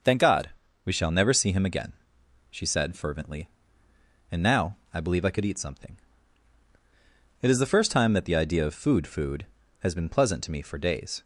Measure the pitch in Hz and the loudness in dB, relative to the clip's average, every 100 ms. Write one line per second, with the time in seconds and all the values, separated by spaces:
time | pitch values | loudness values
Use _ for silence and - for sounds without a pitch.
0 | - 127 160 92 - - _ _ - 92 | 2 4 4 4 -2 -14 _ _ -6 -2
1 | 82 87 104 135 101 95 95 - - - | 0 4 4 4 2 0 0 -2 -8 -16
2 | _ _ _ _ _ - - - 73 90 | _ _ _ _ _ -10 -4 -2 -2 -4
3 | 76 73 76 76 76 _ _ _ _ _ | -8 -6 -10 -10 -12 _ _ _ _ _
4 | _ _ _ 85 95 127 85 104 _ 85 | _ _ _ 0 2 2 0 -8 _ -6
5 | 82 90 92 98 101 - 71 67 - - | -2 0 0 -2 -4 -6 -10 -12 -18 -20
6 | _ _ _ _ _ _ _ _ _ _ | _ _ _ _ _ _ _ _ _ _
7 | _ _ _ _ 123 127 135 202 214 135 | _ _ _ _ 2 2 4 2 4 2
8 | 113 101 - 82 80 82 76 - 147 117 | 4 2 2 0 2 0 0 -2 0 0
9 | 71 - 71 71 - _ _ _ 95 87 | 0 -6 -4 -6 -10 _ _ _ -4 -2
10 | 82 - 131 80 - 73 - 73 87 78 | -2 2 2 0 -6 -8 -8 -4 -2 -2
11 | - - | -8 -14